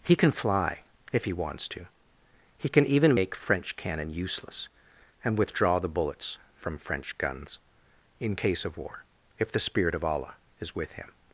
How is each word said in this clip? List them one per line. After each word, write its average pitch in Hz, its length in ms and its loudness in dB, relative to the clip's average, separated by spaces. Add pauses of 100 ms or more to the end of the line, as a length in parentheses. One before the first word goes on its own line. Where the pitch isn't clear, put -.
He 175 120 6
can 160 180 6
fly, 95 480 0 (320)
if - 140 0
he 95 80 -2
wants 78 360 -6
to. - 160 -10 (720)
He 147 100 -6
can 147 180 6
even 143 300 6
make 95 240 2
French - 420 0
cannon 78 360 -6
useless, - 560 -6 (560)
and 110 140 2
withdraw 90 400 4
the 87 100 -2
bullets 78 500 -4 (160)
from 78 240 -8
French - 400 -8
guns, 67 400 -6 (640)
in 107 160 -2
case 95 280 0
of 85 120 -6
war, - 280 -12 (340)
if - 120 -2
the 113 80 0
spirit 87 360 2
of 82 100 -4
Allah 73 300 -2 (260)
is - 140 -10
with 82 180 -6
him. - 220 -16 (180)